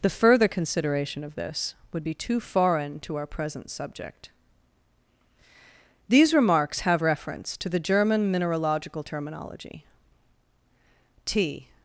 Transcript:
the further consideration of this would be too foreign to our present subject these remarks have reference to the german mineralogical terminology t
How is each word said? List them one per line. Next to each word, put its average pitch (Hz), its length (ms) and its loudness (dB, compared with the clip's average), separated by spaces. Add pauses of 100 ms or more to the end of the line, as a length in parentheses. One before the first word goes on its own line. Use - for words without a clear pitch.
the 196 80 2
further 226 380 6
consideration 151 760 -2
of 147 120 -12
this - 400 -8 (180)
would 165 100 -6
be 160 120 -6
too 233 260 -4
foreign 156 600 0
to 156 160 -8
our 147 100 -6
present 147 440 -8
subject - 600 -12 (1800)
these 294 260 8
remarks 185 460 4
have 170 240 2
reference 156 560 -2
to - 120 -8
the 175 100 0
german 208 500 2
mineralogical 160 760 -2
terminology - 840 -12 (1400)
t 160 460 -2 (160)